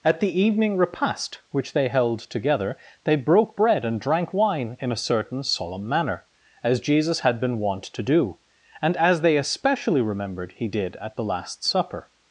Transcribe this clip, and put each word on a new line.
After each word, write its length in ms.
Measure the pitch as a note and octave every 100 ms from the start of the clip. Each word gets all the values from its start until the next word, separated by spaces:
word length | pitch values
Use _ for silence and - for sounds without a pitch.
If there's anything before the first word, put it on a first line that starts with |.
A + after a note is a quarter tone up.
At 160 | D#3+ E3
the 200 | G3 E3
evening 380 | G#3+ G#3+ G#3+ F#3+
repast 640 | F3 - C4 - - - _
which 220 | C#3 -
they 140 | D3+ C3
held 340 | B2+ A#2+ A2+
together 540 | - A#2+ B2+ C3+ G2 - - -
they 120 | -
broke 400 | D3+ B2 F#3+ A3+
bread 300 | - A3+ F3
and 160 | A2+ A2+
drank 340 | C3+ D#3+ F3
wine 440 | F#3+ G#3+ D#3+ A#2 B2
in 120 | C#3+
a 60 | A2+
certain 460 | - A#2 G#2 C3
solemn 460 | C3+ - F2 F#2 G#2
manner, 360 | D3+ D3 F2 _ _ _ _
as 160 | A#2+ B2
Jesus 420 | - D3+ D#3 E3
had 200 | C3 A#2+
been 180 | B2 A#2
wont 240 | G#2 F#2+
to 180 | - -
do, 340 | G#2+ E3 A2 E2 _ _ _ -
and 140 | D#3 F3
as 240 | E3+ E3+
they 160 | E3 D3
especially 640 | C#3 - C4 C4+ - D3+
remembered 520 | A2 G2+ G2+ F#2 F2+ -
he 100 | A2
did 300 | G#2 F2+ -
at 180 | G#2+
the 80 | -
Last 400 | G#2+ F2+ F2 -
Supper. 460 | - F#3 E3+ - - _ _